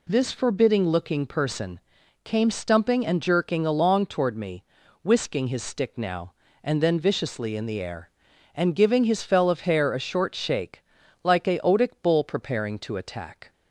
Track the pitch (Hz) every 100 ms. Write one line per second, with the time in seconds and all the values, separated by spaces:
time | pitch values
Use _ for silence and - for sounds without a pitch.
0 | - 220 254 - 254 196 226 208 175 165
1 | - 147 139 - 139 - 95 90 _ _
2 | _ _ - 220 226 - - 220 214 247
3 | 226 175 180 175 - 165 160 151 175 196
4 | 196 - 131 110 98 90 _ _ _ _
5 | 170 233 - 143 127 123 - - 131 -
6 | 104 90 87 _ _ _ - 151 160 170
7 | 170 208 151 - 113 107 113 107 87 85
8 | 87 _ _ _ _ - 180 151 208 247
9 | 226 220 - 185 180 175 180 160 143 123
10 | - 180 185 - - 120 90 - _ _
11 | _ _ 175 180 190 180 - 202 247 _
12 | 175 160 151 131 - 117 107 104 - 101
13 | - 113 82 - - _ _